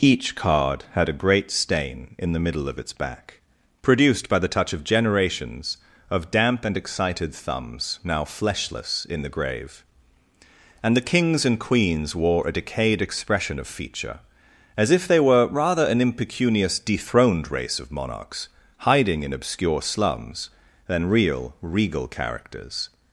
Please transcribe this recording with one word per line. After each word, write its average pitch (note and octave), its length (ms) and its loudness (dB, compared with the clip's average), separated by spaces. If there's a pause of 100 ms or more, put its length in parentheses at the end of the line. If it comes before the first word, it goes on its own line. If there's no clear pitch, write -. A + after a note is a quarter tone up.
Each C3+ 300 4
card C#2 600 0
had E2+ 160 2
a C#2+ 140 -6
great G2 280 4
stain C2+ 640 -4
in F2+ 140 -2
the E2 80 0
middle D#2 280 -2
of C2 120 -6
its C2 120 -10
back, - 440 -10 (480)
produced B2+ 460 4
by G2 100 2
the F2+ 80 0
touch - 260 -2
of D#2+ 100 -8
generations F#2+ 920 0 (320)
of F2 220 -2
damp A#2 340 2
and G2+ 140 -2
excited F2+ 560 -4
thumbs B1+ 680 -8
now D#2 220 -2
fleshless - 840 -6
in D#2 140 -6
the C#2+ 120 -8
grave; C2 480 -6 (1000)
and A2+ 100 4
the B2+ 60 4
kings E3 440 2
and A#2 140 2
queens E2+ 560 2
wore E2+ 320 2
a E2 60 -2
decayed G#2+ 480 0
expression - 580 -2
of C2+ 80 -10
feature, - 540 -10 (560)
as G#2+ 160 4
if F3+ 160 2
they E3+ 100 6
were B2+ 300 6
rather D#3 360 0
an A#2 160 2
impecunious A#2+ 800 2
dethroned G2 720 2
race C2 300 -4
of B1+ 100 -14
monarchs B1+ 560 -8 (360)
hiding G2+ 420 2
in C#2 80 -4
obscure D2+ 500 -2
slums B1 680 -4 (380)
than F2 200 0
real D#2 540 0
regal E2 460 -2
characters. - 840 -8 (240)